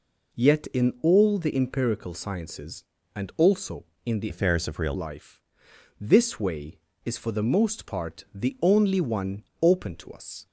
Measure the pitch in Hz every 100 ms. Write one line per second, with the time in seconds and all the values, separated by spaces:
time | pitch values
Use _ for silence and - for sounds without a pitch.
0 | _ _ _ - 127 151 - 127 123 -
1 | 160 190 214 208 160 135 127 135 127 104
2 | 90 85 104 92 80 - 76 - _ _
3 | _ - 98 - 170 190 - 170 - _
4 | - 110 101 - 95 85 - 78 80 73
5 | 80 76 - _ _ _ _ - _ _
6 | 104 208 - - 95 80 73 - _ _
7 | - - 117 107 110 175 220 - - 92
8 | 82 - - 98 120 - 175 208 202 190
9 | 131 104 95 101 _ _ 165 185 98 82
10 | - - - - -